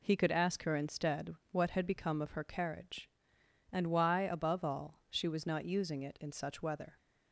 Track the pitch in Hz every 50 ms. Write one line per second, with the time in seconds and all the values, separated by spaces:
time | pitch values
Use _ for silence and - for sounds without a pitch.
0 | - - 202 185 185 170 160 165 175 180 - - - 165 156 147 147 151 - -
1 | - 160 143 156 156 170 165 - _ _ - 180 175 175 - 190 180 175 190 -
2 | - 170 156 151 151 - - 156 151 - - - 175 165 156 165 180 - - -
3 | - _ _ _ _ _ _ _ _ _ _ _ _ - - 185 175 165 165 165
4 | 165 165 175 185 196 185 175 156 165 160 175 185 180 151 135 139 147 151 - _
5 | _ _ - - - 170 156 160 - 170 160 151 - 175 180 202 196 160 151 135
6 | 135 139 - - - 147 - - - 139 - - - 160 151 147 147 - - _
7 | _ _ _ _ _ _